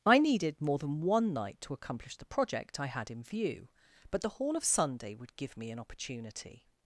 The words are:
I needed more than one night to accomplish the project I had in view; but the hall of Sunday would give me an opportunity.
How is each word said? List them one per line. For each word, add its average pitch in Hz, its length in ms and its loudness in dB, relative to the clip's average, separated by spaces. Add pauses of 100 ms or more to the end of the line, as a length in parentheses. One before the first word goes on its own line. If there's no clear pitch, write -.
I 233 120 10
needed 214 420 4
more 143 200 2
than 151 220 -2
one 214 300 4
night 107 300 -4
to - 120 -8
accomplish - 440 -8
the - 80 -16
project - 540 -4
I 143 80 -4
had 123 240 -6
in 117 100 -10
view; 190 460 -4 (420)
but 190 120 -2
the 220 80 -2
hall 285 280 -2
of 311 60 -2
Sunday 127 520 0
would 120 200 -16
give - 200 -8
me 113 140 -8
an 117 100 -8
opportunity. - 880 -10 (200)